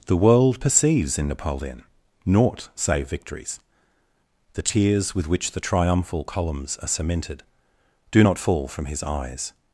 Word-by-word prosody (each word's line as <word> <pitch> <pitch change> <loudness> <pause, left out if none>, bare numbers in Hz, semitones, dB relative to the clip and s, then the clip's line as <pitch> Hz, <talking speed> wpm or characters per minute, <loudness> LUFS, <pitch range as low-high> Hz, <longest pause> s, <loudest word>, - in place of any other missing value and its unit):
The 90 - +2
world 120 +6 +6
perceives 140 - +4
in 75 - -2
Napoleon 70 -3 -7 0.4
naught 105 +7 +2
save 70 -1 -1
victories; - - -9 0.9
the - - -7
tears 100 -2 +2
with 90 -6 -3
which 90 +2 -1
the - - -7
triumphal 90 -2 0
columns 75 -4 -6
are - - -11
cemented 85 +1 -3 0.7
do 110 - +7
not 100 -4 +4
fall 85 -8 -1
from 75 +2 -9
his 75 +1 -6
eyes. 70 -4 -6
85 Hz, 140 wpm, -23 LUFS, 75-100 Hz, 0.9 s, do